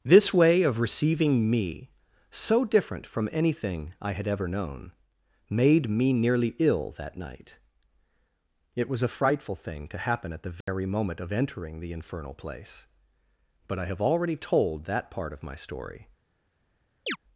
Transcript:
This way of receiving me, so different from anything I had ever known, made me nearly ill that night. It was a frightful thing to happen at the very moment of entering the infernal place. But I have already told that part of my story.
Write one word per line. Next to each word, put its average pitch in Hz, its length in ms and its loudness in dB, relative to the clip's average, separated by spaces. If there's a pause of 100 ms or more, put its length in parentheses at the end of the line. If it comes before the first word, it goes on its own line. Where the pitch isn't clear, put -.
This 185 300 8
way 175 300 6
of 120 160 2
receiving 147 680 2
me, 110 440 -2 (400)
so 240 340 2
different 202 400 0
from 110 260 -2
anything 98 680 -2
I 101 120 -4
had 95 140 -4
ever 98 200 -2
known, 85 460 -6 (540)
made 127 440 4
me 123 200 2
nearly 120 460 2
ill 95 400 2
that 73 200 -10
night. 73 420 -14 (1160)
It 120 140 -2
was 123 140 -2
a 120 140 -2
frightful 139 380 0
thing 76 340 -10
to - 100 -8
happen 117 340 -4
at 78 80 -10
the - 80 -8
very 95 380 -4
moment 101 320 -2
of 95 120 -8
entering 87 500 -4
the 85 120 -8
infernal 80 400 -10
place. - 540 -14 (800)
But 98 100 -4
I 90 80 -4
have 90 160 -4
already 165 340 0
told 90 500 0
that 98 260 -4
part 78 220 -6
of 73 100 -14
my 69 120 -10
story. - 520 -12 (1300)